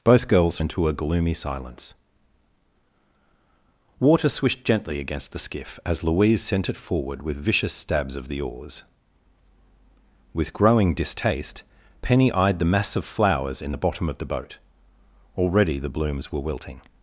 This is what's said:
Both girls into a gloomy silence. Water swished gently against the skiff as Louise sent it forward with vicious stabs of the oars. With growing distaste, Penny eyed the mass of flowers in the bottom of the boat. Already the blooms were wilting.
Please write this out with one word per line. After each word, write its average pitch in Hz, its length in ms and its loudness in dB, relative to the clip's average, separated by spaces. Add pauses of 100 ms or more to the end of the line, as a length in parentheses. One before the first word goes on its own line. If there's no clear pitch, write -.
Both 123 240 6
girls 87 300 4
into 80 320 0
a 73 60 0
gloomy 82 400 0
silence. 67 600 -8 (2000)
Water 147 300 4
swished - 340 -2
gently 85 340 0
against 73 340 -8
the - 60 -6
skiff - 460 -8
as 85 180 -2
Louise 98 400 4
sent 95 280 -2
it - 80 -8
forward 69 440 -6
with 76 140 -4
vicious 92 380 -2
stabs 69 420 -4
of 67 120 -10
the 69 120 -6
oars. 65 440 -8 (1500)
With 80 220 -2
growing 104 400 4
distaste, - 680 -4 (380)
Penny 131 320 4
eyed 92 260 2
the 85 140 2
mass 101 240 0
of 90 80 -2
flowers 69 560 0
in 69 140 -6
the 67 60 -6
bottom 85 300 -2
of 71 100 -6
the 80 80 -6
boat. 67 320 -8 (760)
Already 90 440 2
the 69 100 -4
blooms 71 420 -4
were 76 80 -2
wilting. 67 440 -8 (200)